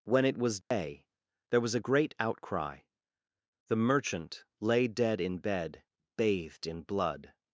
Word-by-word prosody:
When 130 +4 +5
it 135 - +3
was 120 -5 0
day 70 -6 -4 0.4
there 120 - +5
was 120 -1 0
a 125 - +2
great 135 +6 +3
outcry; 110 0 -3 0.9
the 115 - +2
merchant 115 - +1 0.2
lay 120 +3 +4
dead 110 0 +1
in 90 0 -2
bed 90 -3 -4 0.3
bathed 95 - 0
in 80 0 -7
blood. 100 +5 -3
110 Hz, 145 wpm, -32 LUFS, 90-120 Hz, 0.9 s, When